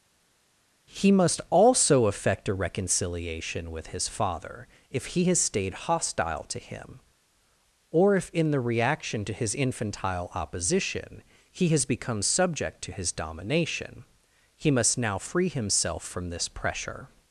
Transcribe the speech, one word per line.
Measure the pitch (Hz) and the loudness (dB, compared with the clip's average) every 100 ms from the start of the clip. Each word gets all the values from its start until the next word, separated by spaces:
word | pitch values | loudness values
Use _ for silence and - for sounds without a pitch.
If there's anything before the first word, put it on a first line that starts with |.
| _ _ _ _ _ _ _ _ _ | _ _ _ _ _ _ _ _ _
He | - 196 | 2 6
must | 196 170 - - | 6 6 2 2
also | 170 233 254 - 139 107 | 8 8 6 6 6 6
effect | - 117 98 - | 2 0 0 -2
a | |
reconciliation | 95 87 - 95 - 90 87 85 80 - 92 82 | -2 -2 -4 -2 -2 -2 -4 -6 -8 -6 -8 -8
with | 80 - | -10 -8
his | 90 - | -6 -6
father, | - 101 82 - - - _ _ | -2 -2 -2 -10 -16 -20 _ _
if | 123 - | -8 -4
he | 175 | 0
has | 180 175 | 2 2
stayed | - 110 95 | 0 -2 -2
hostile | - - 165 - - 82 76 | -6 -4 -2 -2 -4 -4 -4
to | - - | -8 -12
him, | - - - - _ _ _ _ _ _ _ _ _ | -10 -14 -14 -20 _ _ _ _ _ _ _ _ _
or | 156 196 | 4 4
if | 190 - | 4 0
in | 170 160 | 0 2
the | 143 | 2
reaction | 120 117 120 156 - 123 | 2 2 2 0 -4 -4
to | 101 | -4
his | 104 110 | -2 -2
infantile | 123 131 - 107 - 95 90 90 | 0 -2 -2 -6 -4 -4 -2 -4
opposition | 92 80 92 87 185 - - - 104 _ _ _ | -6 -6 -4 0 0 0 -6 -10 -18 _ _ _
he | - 175 | 0 2
has | 156 | 2
become | - 120 - 110 | 2 -2 -2 -2
subject | - - 180 151 85 - | 0 2 0 0 -6 -6
to | - | -12
his | 90 90 | -6 -6
domination, | - 80 82 98 160 160 - - 113 - _ _ _ _ | -4 -8 -8 -2 0 0 -4 -8 -14 -20 _ _ _ _
he | _ 156 | _ 2
must | 127 113 - | 4 4 2
now | 113 98 | -2 -2
free | - 175 185 | -2 0 0
himself | 143 101 - 90 82 | -2 0 0 0 -4
from | - 92 90 | -8 -8 -6
this | 87 - | -6 -6
pressure. | - 95 - - - 131 _ _ | -4 -4 -4 -10 -12 -16 _ _